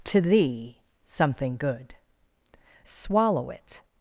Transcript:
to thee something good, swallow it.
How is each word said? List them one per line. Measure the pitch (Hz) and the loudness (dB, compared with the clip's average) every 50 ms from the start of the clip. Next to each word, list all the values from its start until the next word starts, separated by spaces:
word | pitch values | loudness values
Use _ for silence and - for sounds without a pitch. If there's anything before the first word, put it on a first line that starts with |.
| - | -6
to | - - 202 | 2 2 2
thee | 170 170 202 220 175 131 120 113 117 120 120 _ _ _ _ _ _ | 4 6 4 4 4 2 -2 -6 -10 -14 -16 _ _ _ _ _ _
something | - - - 165 143 127 - 135 127 123 120 | -16 -2 0 0 0 0 -2 -4 -6 -4 -4
good, | 147 143 123 117 131 - - _ _ _ _ _ _ _ _ _ _ _ - _ _ _ _ _ _ | -4 -4 -4 -6 -12 -20 -20 _ _ _ _ _ _ _ _ _ _ _ -20 _ _ _ _ _ _
swallow | - - - - - 190 214 226 220 190 139 - - | -16 -14 -12 -6 0 2 2 2 2 0 -2 -4 -6
it. | - - _ - - - _ _ _ _ | -12 -10 _ -12 -12 -12 _ _ _ _